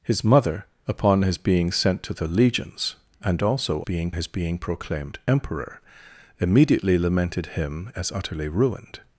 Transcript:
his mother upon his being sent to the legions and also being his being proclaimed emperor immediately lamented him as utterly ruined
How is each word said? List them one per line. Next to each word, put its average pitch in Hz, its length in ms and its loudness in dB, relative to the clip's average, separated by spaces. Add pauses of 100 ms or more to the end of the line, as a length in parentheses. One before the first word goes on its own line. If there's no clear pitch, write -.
his - 200 -2
mother 110 420 4 (220)
upon 98 340 2
his 95 160 0
being 87 340 2
sent 92 320 0
to - 100 -10
the 82 140 -4
legions - 680 0 (260)
and 92 220 0
also 101 400 -2
being 85 320 -4
his 85 160 -6
being 85 300 -4
proclaimed 76 680 -6
emperor 87 560 -2 (580)
immediately 98 580 4
lamented 87 500 0
him 80 480 -6
as - 160 -6
utterly 78 360 -6
ruined 101 520 -2 (180)